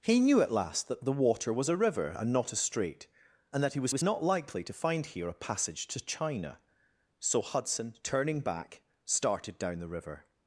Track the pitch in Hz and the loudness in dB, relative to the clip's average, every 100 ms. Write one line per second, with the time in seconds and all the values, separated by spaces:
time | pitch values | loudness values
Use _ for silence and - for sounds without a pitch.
0 | - 240 262 269 - 110 85 - - 123 | 6 6 8 8 6 2 0 -4 -4 -2
1 | 127 139 127 113 - 113 135 175 220 143 | 0 4 4 4 0 0 0 2 2 2
2 | 76 90 113 127 120 110 - 120 90 - | -2 -2 0 2 0 -2 -2 0 -2 -4
3 | - _ _ _ _ 139 143 143 127 135 | -20 _ _ _ _ -2 0 0 0 2
4 | 175 220 165 190 143 95 85 - 165 165 | 0 2 0 0 -2 -8 -8 -4 0 0
5 | 147 90 85 85 - 104 - 78 - 120 | -4 -6 -6 -6 -6 -4 -4 -6 -8 -8
6 | - - 156 127 76 - _ _ _ _ | -8 -4 -4 -4 -6 -12 _ _ _ _
7 | _ _ - 120 - 139 120 - 117 - | _ _ 0 0 0 -4 -2 -6 -6 -10
8 | - 135 147 151 139 85 - - _ _ | -4 -2 0 -2 -4 -4 -8 -18 _ _
9 | - - 123 98 - 87 92 87 85 85 | -4 0 2 0 -6 -6 -4 -4 -6 -8
10 | 80 71 _ _ | -8 -14 _ _